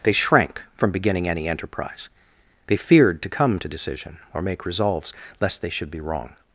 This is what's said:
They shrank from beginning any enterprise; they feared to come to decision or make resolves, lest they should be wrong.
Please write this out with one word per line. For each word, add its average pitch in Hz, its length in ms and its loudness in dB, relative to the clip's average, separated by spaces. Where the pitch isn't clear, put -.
They 107 80 4
shrank - 500 2
from 107 160 2
beginning 92 380 0
any 82 180 -2
enterprise; - 600 -8
they 104 80 2
feared 107 480 6
to 98 80 -8
come 113 320 0
to - 80 -8
decision - 500 -8
or 82 100 -4
make 92 240 -4
resolves, 90 460 -2
lest - 220 -2
they - 80 -6
should - 200 -8
be 80 100 -10
wrong. 76 340 -6